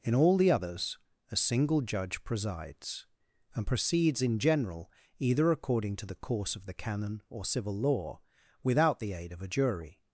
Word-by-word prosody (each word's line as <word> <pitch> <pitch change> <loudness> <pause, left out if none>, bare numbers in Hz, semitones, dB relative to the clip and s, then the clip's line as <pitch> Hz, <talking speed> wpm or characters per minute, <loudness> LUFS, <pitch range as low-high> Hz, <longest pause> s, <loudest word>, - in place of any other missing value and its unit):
In 115 - +1
all 170 +8 +7
the 185 -1 +7
others 90 - -1 0.3
a - - -9
single 150 +5 +3
judge 95 -5 -4
presides, 100 -8 -6 0.5
and 105 - -4
proceeds 155 +2 +2
in 115 -3 +2
general 115 - +1 0.3
either 150 +6 +4
according 115 -9 -1
to 105 - -7
the 95 -2 -9
course 105 0 -3
of 100 -2 -14
the 95 - -9
canon 105 0 -5
or 115 -5 -9
civil 105 -1 -1
law, 140 +5 -1 0.4
without 150 +5 +4
the 105 -3 -4
aid 85 -1 -9
of 90 +1 -12
a 95 - -7
jury. 90 - -1
110 Hz, 170 wpm, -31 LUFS, 95-135 Hz, 0.5 s, all